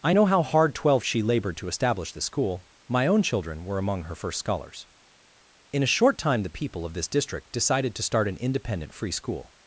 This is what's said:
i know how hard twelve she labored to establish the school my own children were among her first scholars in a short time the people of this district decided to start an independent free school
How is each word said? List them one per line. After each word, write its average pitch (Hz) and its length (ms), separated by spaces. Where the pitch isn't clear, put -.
i 160 100
know 202 120
how 185 200
hard 160 300
twelve 139 300
she - 180
labored 104 360
to 92 100
establish 95 460
the 78 80
school 95 440
my 127 180
own 202 160
children 82 440
were 98 120
among 95 260
her 80 120
first - 240
scholars - 480
in 139 100
a 135 40
short 233 300
time 123 280
the 90 40
people 85 380
of 82 80
this 85 140
district - 420
decided 131 460
to 110 80
start 110 240
an 95 80
independent 113 580
free 104 160
school 82 420